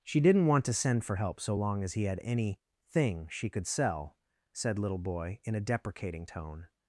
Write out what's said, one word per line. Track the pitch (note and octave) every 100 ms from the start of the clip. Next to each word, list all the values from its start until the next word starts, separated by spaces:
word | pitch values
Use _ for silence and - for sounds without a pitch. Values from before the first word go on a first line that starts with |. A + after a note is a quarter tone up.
"She | - D3+
didn't | D#3+ G3 E3
want | C#3+
to | B2+
send | A2+ C#3 A#2
for | -
help | G2 G2+ -
so | -
long | G2+ G#2 G2+
as | F#2+
he | A2
had | G2+ F#2
any | - A#2+ G#2+ F#2+ _ _ _
thing | E3 C3 E2+ E2
she | - A2
could | G2+ F2+
sell," | - B2+ D#2 C#2+ _ _ _ _
said | - A#2+ G2+
little | G2+ F#2+
boy | F#2 F2 E2+ G2
in | -
a | A2
deprecating | G2+ A#2+ G#2+ - F#2+ E2
tone. | E2 F2 D#2 D#2 E2+ _